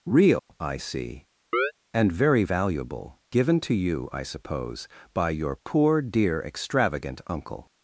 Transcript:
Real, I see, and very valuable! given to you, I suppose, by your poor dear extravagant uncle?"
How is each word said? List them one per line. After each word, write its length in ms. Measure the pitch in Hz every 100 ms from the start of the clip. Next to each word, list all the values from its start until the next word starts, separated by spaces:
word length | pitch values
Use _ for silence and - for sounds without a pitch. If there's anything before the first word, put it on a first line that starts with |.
| -
Real, 480 | 131 190 113 _ _
I 180 | 76 69
see, 480 | - 67 60 65 _ _ _ 359 - _ _ 113
and 160 | 104
very 320 | 85 143 127
valuable! 800 | 92 90 98 76 64 62 - - _
given 300 | 120 127 165
to 140 | -
you, 340 | 110 90 76 62
I 120 | 71
suppose, 680 | 67 69 - 73 60 58 - - -
by 160 | - 85
your 240 | 78 76
poor 460 | 71 - 156 151 156
dear 420 | 131 110 101 80
extravagant 800 | - - - 135 104 71 71 65 -
uncle?" 440 | 80 - 53 - _